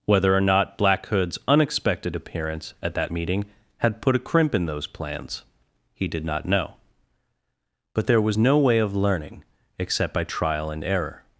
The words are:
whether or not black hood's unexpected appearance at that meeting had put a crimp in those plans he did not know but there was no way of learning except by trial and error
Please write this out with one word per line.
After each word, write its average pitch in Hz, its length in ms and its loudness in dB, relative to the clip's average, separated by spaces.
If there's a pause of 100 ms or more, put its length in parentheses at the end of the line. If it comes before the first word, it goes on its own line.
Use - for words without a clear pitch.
whether 95 300 4
or 95 60 2
not 98 360 2
black 98 300 2
hood's 92 300 -2 (100)
unexpected 110 680 0
appearance 80 680 -8
at 85 140 -6
that 80 180 -4
meeting 85 340 -2 (320)
had 113 240 -2
put 127 140 2
a 127 40 2
crimp 160 340 2
in 90 120 0
those 76 220 -4
plans 73 560 -10 (500)
he 95 140 -4
did 80 180 -4
not 76 200 -2
know 90 300 -2 (1160)
but 107 140 0
there 117 140 6
was 107 160 0
no 127 200 6
way 127 200 4
of 104 180 0
learning 92 480 -2 (340)
except 90 380 -2
by 87 100 0
trial 78 460 -2
and 78 140 -6
error 82 400 -2 (160)